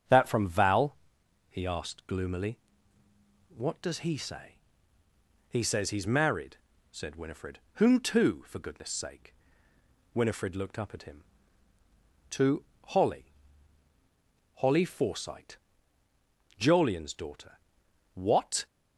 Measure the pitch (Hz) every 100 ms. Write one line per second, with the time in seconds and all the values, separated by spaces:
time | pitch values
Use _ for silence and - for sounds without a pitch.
0 | _ 127 127 113 98 85 98 101 143 _
1 | _ _ _ _ _ - 90 85 - -
2 | - 95 92 90 101 120 _ _ _ _
3 | _ _ _ _ _ 123 131 - 180 156
4 | 165 147 - 71 - _ _ _ _ _
5 | _ _ _ _ _ 123 107 110 98 104
6 | 95 131 156 95 67 - _ _ _ -
7 | 78 80 80 78 73 - _ - 226 254
8 | - 226 208 76 - - - 71 - -
9 | 71 64 - _ _ _ _ _ _ _
10 | _ 113 113 - 98 90 98 - 104 -
11 | - 73 _ _ _ _ _ _ _ _
12 | _ _ _ - 135 147 _ _ - 190
13 | 139 - - _ - _ _ _ _ _
14 | _ _ _ _ _ - 131 151 180 -
15 | 113 - - - - - _ _ _ _
16 | _ _ _ _ _ - 120 175 143 87
17 | 76 - 80 73 - - _ _ _ _
18 | _ - 95 160 - - - _ _